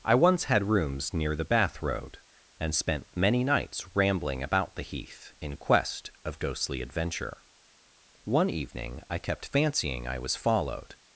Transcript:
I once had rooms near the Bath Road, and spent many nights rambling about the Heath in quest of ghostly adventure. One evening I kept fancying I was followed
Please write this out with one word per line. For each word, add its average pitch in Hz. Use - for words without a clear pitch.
I 117
once 170
had 110
rooms 80
near 78
the 76
Bath 107
Road, 64
and 80
spent 76
many 110
nights 127
rambling 82
about 95
the -
Heath -
in 76
quest -
of 76
ghostly 67
adventure. 82
One 156
evening 65
I 87
kept -
fancying 76
I 64
was 64
followed 78